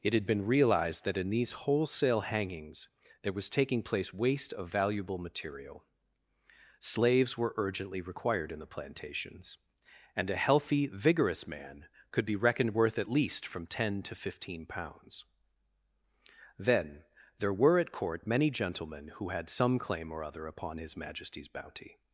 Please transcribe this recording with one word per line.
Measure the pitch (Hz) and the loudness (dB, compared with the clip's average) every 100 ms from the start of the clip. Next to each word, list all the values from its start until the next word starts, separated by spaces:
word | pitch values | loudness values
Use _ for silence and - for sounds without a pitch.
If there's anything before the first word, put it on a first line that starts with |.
It | - | 4
had | 113 | 2
been | 98 104 101 | 4 2 4
realized | 135 127 90 82 82 | 4 6 6 2 -2
that | 101 95 | -2 -2
in | 92 | 0
these | 113 120 | 0 0
wholesale | - - 143 156 - 135 113 | -2 0 2 2 2 2 2
hangings | 95 110 95 85 76 71 - _ _ - | 0 -2 -2 -6 -8 -10 -12 _ _ -8
there | 101 | -4
was | 95 - | -4 -2
taking | - 135 120 | 0 2 0
place | - 104 92 | 0 -2 -2
waste | 92 123 139 - | 0 0 0 -4
of | - 87 | -6 -4
valuable | 101 101 104 95 92 | 0 0 0 -4 -6
material. | 87 - 78 69 71 71 _ _ _ _ _ _ _ - - _ | -6 -8 -10 -12 -14 -18 _ _ _ _ _ _ _ -20 -20 _
Slaves | - - 120 127 123 - | -2 4 6 6 4 2
were | 117 - | -2 0
urgently | 98 95 95 95 | -2 -2 -6 -6
required | 90 - 123 104 78 | -6 -2 0 0 -2
in | 78 | -8
the | 76 | -10
plantations, | - 71 - 73 - - 82 - - _ _ _ - - - | -10 -10 -10 -8 -8 -8 -12 -16 -16 _ _ _ -20 -8 -4
and | 95 | -2
a | 95 | 0
healthy, | - 143 - 143 143 | 4 4 4 0 0
vigorous | 95 143 170 107 80 - | 2 4 4 2 2 -4
man | 73 69 71 73 _ _ | -10 -12 -16 -20 _ _
could | - | -2
be | 107 101 | 0 2
reckoned | 120 120 117 | 2 4 0
worth | 110 113 - | 4 2 2
at | 98 | 0
least | 135 120 - - | 0 2 -2 -6
from | 90 85 | -10 -6
ten | - 110 98 | -2 -2 -2
to | - - | -6 -8
fifteen | 95 - - 85 78 | -8 -8 -10 -10 -8
pounds. | - 82 - - - - _ _ _ _ _ _ _ _ _ - - - - | -8 -8 -12 -8 -8 -8 _ _ _ _ _ _ _ _ _ -20 -20 -20 -2
Then, | 101 117 76 73 _ _ - _ | 4 4 2 -12 _ _ -20 _
there | 101 | -2
were | 95 139 175 | 6 6 6
at | 165 | 2
court | - 92 82 - | -2 -4 -2 0
many | 120 151 | 2 2
gentlemen | 123 95 85 80 73 76 - | 2 -2 -2 -6 -8 -12 -8
who | 90 | -4
had | 92 80 | -4 -4
some | - 123 127 | 2 2 2
claim | - 85 80 | 0 -4 -4
or | 80 | -6
other | 78 78 78 | -8 -8 -10
upon | - 82 80 | -8 -8 -6
His | 80 87 | -8 -8
Majesty's | 76 76 - 76 71 | -8 -8 -10 -10 -12
bounty. | - - - - - _ | -12 -10 -12 -14 -20 _